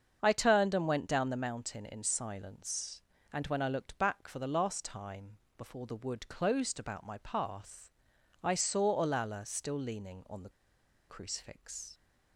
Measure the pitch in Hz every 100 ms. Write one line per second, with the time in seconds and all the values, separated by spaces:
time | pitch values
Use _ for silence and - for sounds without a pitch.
0 | _ _ 214 214 233 208 196 190 160 147
1 | - 139 131 127 127 117 117 113 104 110
2 | 107 110 113 98 95 - - - - -
3 | _ _ _ 147 143 143 135 131 - -
4 | 196 - - 127 131 156 190 - - 104
5 | 101 98 101 107 _ - 120 127 123 113
6 | 127 120 - - 180 269 254 - 113 98
7 | 101 104 - 220 107 101 - - - _
8 | _ _ _ _ 170 180 - 202 202 147
9 | 160 135 110 104 104 - - 143 127 110
10 | 95 92 - 101 92 _ _ _ _ _
11 | _ - 95 - - - - - - -
12 | _ _ _